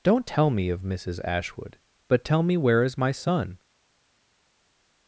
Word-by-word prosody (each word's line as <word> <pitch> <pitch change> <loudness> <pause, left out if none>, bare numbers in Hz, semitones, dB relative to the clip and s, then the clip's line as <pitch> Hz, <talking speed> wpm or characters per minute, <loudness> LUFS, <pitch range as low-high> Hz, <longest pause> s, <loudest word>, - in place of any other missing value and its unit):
'Don't 230 +8 +4
tell 150 +1 +2
me 95 -9 -1
of 90 +1 -4
Missus 90 -2 -6
Ashwood 90 0 -6 0.3
but 125 -1 +2
tell 155 +1 +3
me 175 +2 +2
where 120 -6 +4
is 130 0 -2
my 130 0 +1
son? 145 - -2
125 Hz, 155 wpm, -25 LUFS, -, 0.3 s, Don't